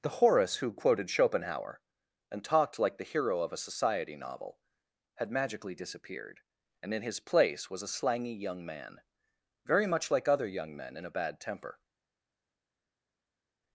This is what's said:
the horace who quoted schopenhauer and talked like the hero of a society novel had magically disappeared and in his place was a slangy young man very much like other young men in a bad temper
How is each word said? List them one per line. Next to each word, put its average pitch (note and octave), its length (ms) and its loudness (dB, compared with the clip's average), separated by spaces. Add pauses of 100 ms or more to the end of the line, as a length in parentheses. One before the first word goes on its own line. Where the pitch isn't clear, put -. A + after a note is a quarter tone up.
the C#3+ 140 -2
horace C#3 400 6
who A#2+ 160 -2
quoted G2 380 4
schopenhauer E2+ 680 2 (520)
and G#2 120 -6
talked D#3 360 4
like G2+ 180 2
the G2 60 -6
hero G#2 400 0
of D#2+ 100 -2
a E2+ 40 -6
society F#2 580 -2
novel B1+ 440 -10 (560)
had A2 140 -4
magically A2 460 -4
disappeared E2+ 640 -10 (420)
and F#2+ 100 -4
in A2 120 -2
his A#2 160 -6
place G#2 500 2
was F#2+ 140 -8
a G2+ 40 -8
slangy A#2+ 460 -2
young F#2 320 -6
man C#2+ 360 -12 (640)
very G3 200 2
much E3+ 240 -2
like C3+ 160 2
other C#3 220 2
young E2 260 -6
men C2+ 220 -12
in E2+ 80 -8
a F2 60 -8
bad D#2+ 320 -4
temper - 380 -10 (1900)